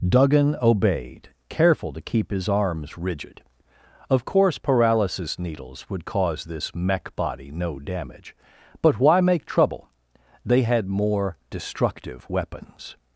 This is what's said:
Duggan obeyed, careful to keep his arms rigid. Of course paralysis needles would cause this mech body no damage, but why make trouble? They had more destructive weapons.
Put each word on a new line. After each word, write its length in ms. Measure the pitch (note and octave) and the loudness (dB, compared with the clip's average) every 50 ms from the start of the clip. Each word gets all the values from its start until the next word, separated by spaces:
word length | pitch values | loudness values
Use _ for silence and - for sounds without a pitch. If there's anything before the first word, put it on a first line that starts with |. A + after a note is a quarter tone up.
| F2+ | 2
Duggan 500 | F2+ G#2 B2+ C#3 C#3 D3 D3 C#3+ D3 D3+ C3 B2 | 4 4 4 6 6 4 4 4 2 0 2 2
obeyed, 640 | A#2 A#2 G2+ G#2+ G2+ E2+ C2+ B1 B1 - - - - _ _ _ | 2 4 4 2 2 0 0 -4 -10 -16 -18 -20 -20 _ _ _
careful 460 | _ - - D#3+ F3 D3 - - D#2+ C#2 | _ 0 2 4 4 4 2 -2 -10 -10
to 80 | E2 | -10
keep 300 | - - - A2 G2+ _ | -8 -2 0 0 0 _
his 180 | G#2 F#2+ F2+ G#2 | -4 -4 -2 0
arms 480 | G2+ G#2 G#2 F#2 E2+ D#2+ D2+ D2 - | 0 0 0 0 -2 -4 -8 -10 -8
rigid. 460 | - E2+ F#2 F2 D2 - - - - _ _ _ _ _ _ _ _ _ _ _ - - _ | -6 -4 -4 -4 -6 -10 -16 -18 -20 _ _ _ _ _ _ _ _ _ _ _ -20 -2 _
Of 140 | C3+ B2+ - | 0 0 0
course 340 | - - F#3+ G3 F#3 - | 0 2 2 4 4 0
paralysis 840 | - - D3 C3+ A#2+ A#2 A2+ A2+ A2+ G#2 F#2 - - F2 D#2 - - | -2 -2 0 2 4 4 4 4 2 0 0 -2 -6 -6 -8 -6 -6
needles 500 | F2 E2+ D#2 C#2+ C2 B1+ C2+ - - _ | -6 -6 -6 -8 -12 -14 -14 -16 -10 _
would 160 | G2 F2+ - | -8 -8 -8
cause 380 | - - G2+ F#2+ E2+ D#2+ - - | -4 -2 0 0 0 -2 -4 -8
this 280 | E2 E2 D2+ - - | -10 -8 -8 -8 -8
mech 420 | - F2 F2+ F#2+ F#2+ F#2 _ - _ | -6 -2 0 0 -2 -2 _ -10 _
body 340 | - F2 D2+ B1+ C2 C#2 C#2 | -4 -4 -4 -4 -8 -12 -10
no 300 | D2+ E2+ F2 E2+ D2 C#2 | -6 -4 -4 -4 -4 -6
damage, 560 | C#2+ F#2+ F#2 F2 D2 B1+ B1+ - - - - _ _ _ _ _ _ _ _ - | -6 -6 -6 -6 -6 -8 -12 -18 -20 -20 -20 _ _ _ _ _ _ _ _ 2
but 200 | - D#3+ B2 G2 | 2 2 4 6
why 200 | B2 D3 E3+ F#3 | 4 4 6 6
make 240 | F3+ F3+ F3+ D#3+ _ | 4 2 2 0 _
trouble? 440 | - - - D3+ E2+ E2 - - _ _ _ _ _ _ _ _ _ _ _ _ | -2 2 2 2 2 0 -10 -12 _ _ _ _ _ _ _ _ _ _ _ _
They 160 | G2+ A#2+ C3 | 2 2 2
had 260 | A#2+ A2+ B2 A#2 G2 F#2+ | 4 2 0 0 0 0
more 480 | G2 G2 G#2 G#2+ G#2 G2+ G2 F#2+ F2 _ _ _ | 0 0 0 2 0 0 0 -2 -4 _ _ _
destructive 800 | - F#2 - - - - B2+ G#2+ - - - - B1+ B1+ - - | -10 -8 -8 -10 -2 0 0 0 0 -6 -12 -12 -12 -12 -8 -4
weapons. 680 | F2 F#2 - _ - - - - _ - - - - _ _ _ _ | -4 -4 -4 _ -12 -16 -14 -18 _ -20 -20 -20 -20 _ _ _ _